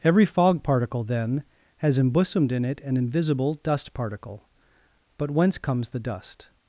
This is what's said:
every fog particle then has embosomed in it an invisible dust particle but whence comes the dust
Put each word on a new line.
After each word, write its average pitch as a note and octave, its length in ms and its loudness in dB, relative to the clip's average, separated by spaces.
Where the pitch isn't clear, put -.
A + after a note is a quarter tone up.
every F3+ 220 6
fog F3+ 380 2
particle A#2+ 400 0
then A#2 400 -2
has C#3+ 200 2
embosomed C3+ 540 2
in B2 120 -2
it C3+ 180 -4
an C3 160 -2
invisible C#3 680 0
dust D3+ 300 -4
particle G#2 500 -10
but D3 120 -4
whence F3 280 2
comes B2 320 -4
the - 100 -8
dust - 500 -12